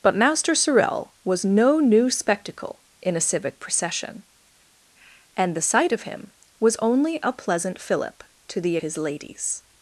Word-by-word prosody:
But 195 -2 +4
Master 305 - +3
Sorel 310 -1 +2
was 185 0 -1
no 230 +10 +4
new 245 -3 +5
spectacle 235 - -3 0.2
in 185 -2 -2
a 165 - -2
civic - - -1
procession, - - -3 1.1
and 185 -3 0
the 165 - -4
sight 335 - +3
of - - -2
him - - -13 0.3
was 225 0 +3
only 275 +8 +1
a 245 - 0
pleasant 185 -4 -4
fillip - - -4 0.2
to 195 - -6
the 175 -1 -1
his 160 0 -5
ladies. 150 -2 -5
210 Hz, 155 wpm, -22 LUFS, 180-265 Hz, 1.1 s, new